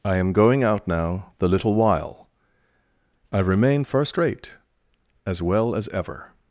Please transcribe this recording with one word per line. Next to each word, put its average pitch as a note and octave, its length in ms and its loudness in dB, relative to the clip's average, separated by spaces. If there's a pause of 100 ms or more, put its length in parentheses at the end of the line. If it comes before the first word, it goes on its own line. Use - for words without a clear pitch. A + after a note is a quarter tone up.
I F#2+ 120 0
am F#2 180 0
going A#2 300 4
out G#2+ 240 0
now E2+ 500 -4
the F#2 100 0
little F#2+ 280 2
while. G#2+ 520 0 (1040)
I G#2 60 -2
remain G#2+ 460 2
first C#3 340 -2
rate, E3 400 -4 (680)
as F2 160 -4
well G#2+ 320 0
as G2+ 140 -4
ever. - 440 -10 (160)